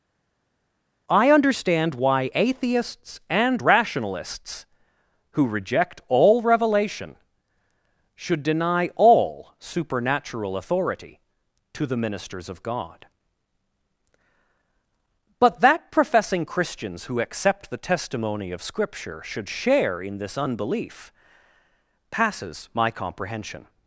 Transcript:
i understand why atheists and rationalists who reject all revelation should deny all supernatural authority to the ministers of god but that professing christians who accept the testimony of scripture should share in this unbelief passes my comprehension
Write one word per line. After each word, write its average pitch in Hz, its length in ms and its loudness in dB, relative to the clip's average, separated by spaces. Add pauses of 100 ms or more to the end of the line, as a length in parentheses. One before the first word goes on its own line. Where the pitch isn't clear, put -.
(1080)
i 220 220 6
understand 180 640 4
why 131 400 2
atheists - 920 -2
and 220 340 0
rationalists 127 1040 0 (640)
who 147 140 4
reject 117 640 -2
all 185 340 6
revelation 208 760 0 (1000)
should 165 260 -4
deny 170 540 0
all 104 600 4
supernatural 123 1000 -4
authority 101 640 -4 (540)
to 151 120 -4
the 123 120 -2
ministers 101 500 -6
of 92 140 -14
god 110 440 -10 (2250)
but 240 180 4
that 277 320 4
professing 202 540 2
christians 110 600 -6
who 120 120 -4
accept - 500 -2
the 123 80 -8
testimony 107 760 -4
of 90 100 -8
scripture - 600 -6
should 110 240 -8
share 156 520 0
in 98 180 -8
this 98 180 -6
unbelief 131 760 -6 (1000)
passes 190 600 -6
my 113 200 0
comprehension 101 760 -10 (200)